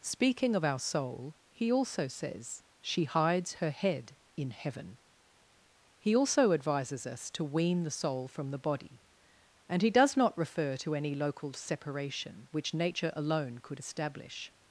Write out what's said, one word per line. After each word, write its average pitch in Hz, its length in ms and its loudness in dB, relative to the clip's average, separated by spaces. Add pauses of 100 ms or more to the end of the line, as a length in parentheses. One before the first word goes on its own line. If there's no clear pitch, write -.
Speaking 247 520 2
of 165 100 2
our 139 140 2
soul 131 560 -4 (160)
he 233 200 0
also 247 360 0
says, - 560 -8 (180)
"she - 220 0
hides 170 520 2
her 165 140 0
head 139 460 -2 (200)
in 135 140 -4
heaven." 110 480 -8 (1000)
He 214 160 4
also 262 380 6
advises 143 520 0
us 123 240 -8
to - 140 -4
wean 170 400 2
the 156 80 -4
soul 131 360 -2
from 139 220 -6
the 139 80 -6
body; 139 460 -4 (680)
and 180 140 2
he 220 80 6
does 262 260 8
not 247 180 4
refer 147 420 0
to 151 180 -2
any 147 180 -2
local 143 400 -2
separation, 139 1000 -6
which 151 220 -4
nature 170 420 0
alone 147 440 -2
could - 180 -10
establish. - 760 -8 (180)